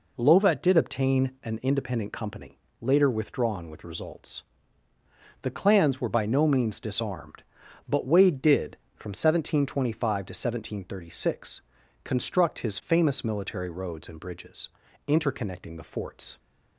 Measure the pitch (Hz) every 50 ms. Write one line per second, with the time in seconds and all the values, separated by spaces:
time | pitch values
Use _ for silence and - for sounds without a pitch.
0 | _ _ _ - 120 135 165 190 202 185 156 - - 180 185 170 127 - - -
1 | 135 135 135 131 131 131 - _ - 117 110 107 - 131 139 135 131 - 127 117
2 | 104 101 - - 113 104 98 98 78 - - _ _ _ _ _ - 120 139 147
3 | 147 135 117 107 107 - - - 120 113 104 92 85 80 78 - - 85 82 -
4 | 98 85 - - - - - - _ _ _ _ _ _ _ _ _ _ _ _
5 | _ _ _ _ - - - _ - - - - - 196 214 208 165 143 123 -
6 | 127 107 101 117 107 107 120 143 156 156 143 131 120 110 104 - - 110 - -
7 | 117 107 92 80 - 76 - - - _ _ - - - - - _ - - 143
8 | - 131 151 180 196 185 147 131 - 156 143 101 78 73 - _ _ _ _ _
9 | - 104 104 - - 156 160 170 147 - - 147 143 - - 139 131 120 107 -
10 | 123 113 104 98 95 - 113 - - 123 110 117 107 - 110 101 92 - 101 92
11 | 85 85 - - - 175 - _ - - - - _ _ _ _ _ _ _ _
12 | _ - 131 123 - - - 185 175 165 - - - 110 - - _ - 165 175
13 | 170 147 127 - - 113 110 104 95 - - 98 92 90 82 90 95 90 82 80
14 | 80 - 80 80 85 90 87 - - - - - - - _ _ _ _ _ _
15 | _ - 147 165 - - - - 123 98 92 - - 82 82 80 78 - - 117
16 | 95 78 - - - - - _ _ _ _ _ _ _ _